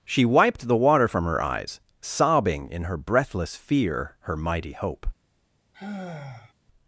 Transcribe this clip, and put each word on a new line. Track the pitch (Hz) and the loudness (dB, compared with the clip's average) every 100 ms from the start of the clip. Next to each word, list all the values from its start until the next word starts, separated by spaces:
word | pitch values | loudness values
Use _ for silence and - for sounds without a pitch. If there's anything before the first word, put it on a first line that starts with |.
She | - - | -2 2
wiped | 120 139 226 - 120 | 4 6 4 0 0
the | |
water | 117 131 151 | 4 6 6
from | 113 98 | 4 2
her | 85 78 | 0 0
eyes, | 71 58 50 - _ _ | -2 -4 -8 -14 _ _
sobbing | - - 147 156 95 73 67 | -10 0 4 4 2 -2 -6
in | 87 | -8
her | 82 85 | -6 -6
breathless | 71 120 139 98 82 | 0 0 2 -4 -4
fear | - - 143 98 65 65 _ | -8 -2 0 0 -2 -6 _
her | - 78 | -6 -4
mighty | 80 85 76 | -2 -2 -4
hope. | - 98 - - - _ _ _ _ _ - 196 196 185 156 139 113 104 _ _ _ | -6 -6 -4 -6 -6 _ _ _ _ _ -16 -12 -10 -10 -12 -14 -16 -20 _ _ _